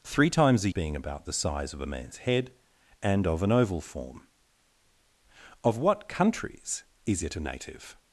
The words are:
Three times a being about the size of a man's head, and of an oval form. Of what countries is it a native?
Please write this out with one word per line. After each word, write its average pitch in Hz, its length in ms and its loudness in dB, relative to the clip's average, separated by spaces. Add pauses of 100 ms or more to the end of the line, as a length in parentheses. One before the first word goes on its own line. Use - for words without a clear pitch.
Three 147 260 2
times 135 360 4
a 101 40 4
being 78 280 -2
about 71 300 -8
the 80 60 -8
size 73 420 -4
of 67 60 -12
a 69 60 -6
man's 64 320 -10
head, 123 340 -2 (500)
and 98 240 2
of 82 160 2
an 98 100 2
oval 104 280 4
form. - 480 -12 (1300)
Of 113 160 2
what 180 300 2
countries - 760 -2 (220)
is 95 160 0
it 78 140 -6
a 85 40 -6
native? 65 560 -10 (180)